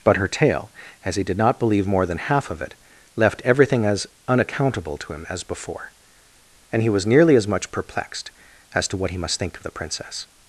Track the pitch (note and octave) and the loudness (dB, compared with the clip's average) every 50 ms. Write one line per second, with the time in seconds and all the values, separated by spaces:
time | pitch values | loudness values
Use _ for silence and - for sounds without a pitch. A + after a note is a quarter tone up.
0 | _ A2 G2 F#2 G2 F2+ - - D#3 C3+ F2 - F2+ - _ - - - - _ | _ 4 4 4 0 -4 0 2 2 2 2 0 -6 -10 _ -20 -20 -20 -20 _
1 | - G2 F2 G2 F#2+ G2+ F2+ G2 A2 A#2 - - A#2 A2+ G#2+ G2+ F#2+ G2 G2 F#2 | -8 -4 -4 -2 -2 -2 0 2 2 0 2 2 0 2 2 2 2 2 2 2
2 | F#2 E2+ E2+ E2 - - C#3+ C#3 - - F2 D#2+ - - - _ _ _ - - | 2 0 -2 -6 -2 0 0 0 0 -4 -10 -10 -10 -12 -12 _ _ _ -20 -20
3 | _ _ _ A2+ A2 G#2+ - - - C3 B2 C#3 C#3 - D3 A#2+ G#2+ G#2 G#2 F#2+ | _ _ _ 2 2 2 2 2 0 2 6 6 4 4 4 2 2 2 0 -2
4 | - - _ _ _ - B2+ B2 A2 - - - C#3 C3+ B2 A2 E2+ - C#2+ C#2+ | -4 -10 _ _ _ 0 0 0 0 -2 -2 -2 0 0 0 -4 -6 -8 -10 -10
5 | - - D#2 D2+ E2 - F2+ F2+ - - F2 - - - E2+ - - - _ _ | -8 -10 -10 -12 -10 -10 -10 -10 -8 -10 -10 -10 -8 -12 -12 -12 -14 -18 _ _
6 | _ _ _ _ _ _ _ _ _ _ _ _ _ _ - A2+ A2+ A2+ G#2 G2 | _ _ _ _ _ _ _ _ _ _ _ _ _ _ -2 0 0 2 0 0
7 | F#2 G#2+ A#2+ D3 E3+ E3 C#3+ A#2+ G2 G2+ G2+ F#2+ - - - - - - - - | 2 6 6 6 8 8 6 4 4 2 -2 -4 -4 -6 -8 -8 -8 -6 -8 -8
8 | - - - - - - _ - - - - - _ _ - F#2 F2 - - F#2 | -8 -8 -14 -14 -14 -16 _ -20 -20 -20 -20 -20 _ _ -2 -2 -2 -2 -4 -4
9 | F#2+ F2+ F2 F#2 E2+ - - - G2+ F2 - - - - _ - - D2+ - - | -4 -4 -4 -6 -4 -6 -4 -4 -6 -8 -8 -10 -14 -14 _ -10 -10 -10 -10 -12
10 | - - - - - _ _ _ _ | -12 -14 -14 -14 -14 _ _ _ _